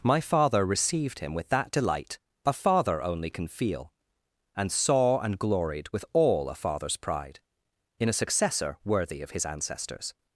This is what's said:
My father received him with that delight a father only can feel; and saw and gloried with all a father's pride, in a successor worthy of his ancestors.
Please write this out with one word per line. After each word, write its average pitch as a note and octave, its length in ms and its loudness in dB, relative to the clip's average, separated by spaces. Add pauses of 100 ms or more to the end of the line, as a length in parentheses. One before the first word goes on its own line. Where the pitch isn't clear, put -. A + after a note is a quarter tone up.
My C3+ 160 4
father D3 460 4
received C3 540 0
him D2+ 140 -6
with E2 160 -4
that C3 220 0
delight F2 460 -2 (280)
a C#3 80 2
father D3+ 500 2
only E2 260 -2
can E2 180 -6
feel; D#2 460 -4 (600)
and G2 160 -2
saw C3 480 4
and G#2 180 -2
gloried E2+ 520 0
with - 140 -4 (100)
all G2+ 360 4
a C2 60 -8
father's D2+ 420 -4
pride, C#2+ 420 -6 (600)
in A2+ 100 2
a A2+ 40 0
successor - 680 0
worthy F2+ 380 -2
of C#2+ 100 -10
his F2 140 -4
ancestors. - 680 -8 (220)